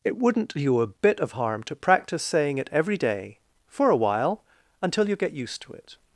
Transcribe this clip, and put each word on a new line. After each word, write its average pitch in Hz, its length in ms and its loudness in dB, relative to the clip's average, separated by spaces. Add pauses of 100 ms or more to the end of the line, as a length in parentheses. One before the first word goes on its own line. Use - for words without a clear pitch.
It - 140 -2
wouldn't 240 360 0
do 151 60 -4
you 131 220 2
a 117 60 0
bit 180 320 0
of 131 140 -2
harm 110 300 -4
to - 120 -10
practice 180 480 2
saying 147 340 0
it 135 140 -6
every 170 260 0
day, 101 400 -2 (320)
for 277 200 2
a 185 60 6
while, 113 460 0 (400)
until 202 260 0
you 208 80 0
get 175 180 -2
used 131 300 -10
to - 100 -18
it." - 240 -20 (180)